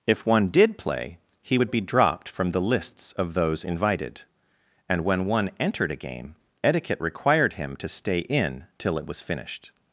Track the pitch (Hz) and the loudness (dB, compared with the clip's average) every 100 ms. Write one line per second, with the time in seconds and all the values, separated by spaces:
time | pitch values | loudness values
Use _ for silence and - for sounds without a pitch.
0 | - 107 - - 95 175 220 214 - 65 | 2 0 4 4 4 6 4 2 -6 -4
1 | 60 87 _ _ - 127 123 117 95 127 | -6 -12 _ _ -2 0 2 0 0 4
2 | 101 82 - - 90 90 95 123 - - | 4 2 -12 -2 0 0 0 0 -2 -12
3 | - - 87 85 80 80 82 85 104 95 | -10 -4 -2 0 0 0 -4 0 0 0
4 | 65 - - _ _ _ _ _ _ 87 | -4 -10 -20 _ _ _ _ _ _ 0
5 | 85 92 95 110 95 - 165 - 82 71 | 2 2 2 0 -2 -2 -4 -2 -4 -4
6 | 71 62 67 - _ _ 131 160 - - | -8 -10 -12 -18 _ _ 0 0 -2 -2
7 | 82 - 139 156 123 - 71 69 - - | -2 0 2 4 2 -2 -8 -6 -8 -6
8 | - 87 - 143 82 67 - _ 101 78 | -2 -2 0 -2 0 -4 -16 _ -2 -2
9 | 73 78 - 76 57 - - _ _ | -4 -10 -6 -6 -6 -16 -18 _ _